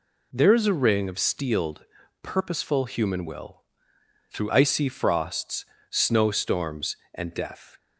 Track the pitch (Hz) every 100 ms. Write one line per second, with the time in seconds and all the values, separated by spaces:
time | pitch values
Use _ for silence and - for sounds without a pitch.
0 | _ _ _ 123 160 233 214 165 123 101
1 | 98 92 - - 135 104 80 78 - _
2 | _ _ - 190 - 165 - 139 127 -
3 | 104 92 82 73 - - _ _ _ _
4 | _ _ _ - 104 117 143 - 139 -
5 | 107 85 80 - - - - _ _ -
6 | - 113 107 104 - 92 82 78 - -
7 | _ - 87 - 80 - - - _